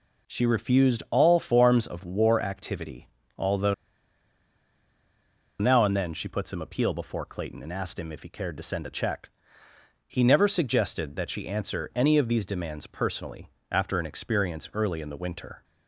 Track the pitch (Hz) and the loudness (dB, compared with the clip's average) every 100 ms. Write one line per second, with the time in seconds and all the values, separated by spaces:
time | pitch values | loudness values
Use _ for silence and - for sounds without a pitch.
0 | _ _ _ - 120 113 - 127 135 117 | _ _ _ -2 2 2 2 4 4 2
1 | - 123 160 175 - 120 123 123 - 87 | 0 4 4 4 4 6 6 4 0 -8
2 | 90 95 110 113 98 98 - 87 82 64 | -6 2 2 2 0 -6 -6 -6 -6 -12
3 | - _ _ - 95 101 101 101 _ _ | -18 _ _ -4 -2 2 0 -2 _ _
4 | _ _ _ _ _ _ _ _ _ _ | _ _ _ _ _ _ _ _ _ _
5 | _ _ _ _ _ - 110 127 104 98 | _ _ _ _ _ -2 4 6 4 2
6 | 87 80 104 - - 90 76 - 113 82 | -2 -4 -6 -6 -4 -6 -6 -2 0 -2
7 | - 87 - - 82 - 73 92 92 - | -6 -8 -6 -8 -8 -8 -8 -4 -4 -4
8 | 80 76 85 - 92 76 - 87 73 - | -6 -10 -12 -8 -6 -4 -4 -4 -6 -4
9 | 110 80 - _ _ - - - _ _ | -4 -4 -12 _ _ -20 -20 -20 _ _
10 | _ 127 123 147 196 - 135 127 101 - | _ 2 6 6 4 2 2 0 0 -4
11 | 76 73 87 - 71 104 - 87 80 120 | -6 -6 -6 -6 -4 -6 -4 -6 -4 0
12 | 143 151 117 117 104 95 82 76 - - | 4 4 4 0 0 -4 -4 -6 -12 -4
13 | 113 - 73 55 - _ _ 95 95 92 | -4 -2 -8 -12 -16 _ _ -2 0 -2
14 | 78 - - 107 95 80 - 107 107 82 | -2 -8 -2 0 0 -4 -6 -2 -2 -2
15 | 76 73 90 82 65 - _ _ | -6 -6 -6 -6 -12 -16 _ _